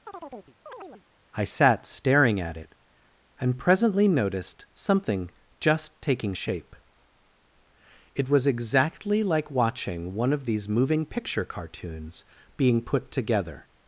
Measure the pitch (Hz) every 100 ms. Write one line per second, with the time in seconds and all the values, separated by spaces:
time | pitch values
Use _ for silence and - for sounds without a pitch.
0 | 440 392 302 240 180 _ 605 - 370 220
1 | _ _ _ - - - 143 113 - -
2 | 131 143 131 101 85 80 78 _ _ _
3 | _ _ _ _ 127 127 - 185 226 190
4 | 208 151 101 92 - - - - - 98
5 | - 95 90 _ _ _ 156 156 - _
6 | - 127 104 92 - 90 - - _ _
7 | _ _ _ _ _ _ _ _ _ -
8 | _ - 131 139 131 120 113 131 151 -
9 | 202 214 208 156 - 131 113 - - 87
10 | 87 98 127 143 123 107 98 107 135 156
11 | 156 - - - 90 - 85 - 87 80
12 | 78 - - - - - 131 117 117 135
13 | - - 110 107 82 69 - _